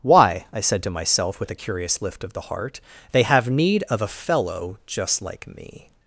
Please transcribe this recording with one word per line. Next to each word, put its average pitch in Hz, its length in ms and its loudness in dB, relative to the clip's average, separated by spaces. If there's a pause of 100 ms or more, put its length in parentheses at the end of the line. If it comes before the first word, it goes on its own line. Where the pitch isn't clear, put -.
"Why," 127 500 6
I 110 80 -6
said 101 240 0
to 101 60 -4
myself 87 500 -2
with - 100 -6
a 90 60 -8
curious 87 480 -6
lift 95 220 -8
of 92 100 -12
the 90 80 -8
heart, 95 380 -10 (320)
"they 127 120 4
have 127 260 4
need 175 340 0
of 110 180 -2
a 104 60 -2
fellow 90 760 -4
just - 360 -4
like - 260 -12
me." - 420 -18 (160)